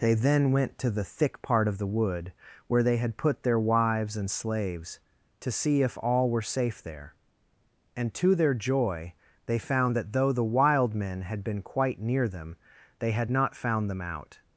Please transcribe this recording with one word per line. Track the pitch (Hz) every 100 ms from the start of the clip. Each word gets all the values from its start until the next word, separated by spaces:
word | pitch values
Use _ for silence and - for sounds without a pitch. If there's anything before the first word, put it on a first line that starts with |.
They | 113
then | 113 131 147 139
went | 135 135 -
to | 123
the | 104
thick | 98 - 147 -
part | - 117 107
of | 98
the |
wood, | 101 110 107 87 87 _ - -
where | _ 120
they | 120 120
had | 117 -
put | 151 131
their | 123 117
wives | 110 117 117 110 107 107
and | 98
slaves, | - 113 110 98 85 85 - _ _ _ _
to | 127
see | - 151 143
if | 131
all | - 120 123 127
were | 117
safe | 107 131 120 -
there, | 82 76 73 _ _ _ _ _ _ _ _
and | - 120
to | - 180
their | 175 156
joy | 123 123 135 113 82 85 _ _ _
they | - 117
found | - 135 123
that | 117 101
though | 127 135
the | 123 113
wild | 120 143 147 123
men | 107 98 92
had | 90 104
been | 98 101
quite | - - 131 -
near | 110 135 117
them, | 90 80 85 _ - - _
they | 113
had | 110 120
not | 131 135 -
found | 123 110 104
them | 95
out. | 87 80 - - _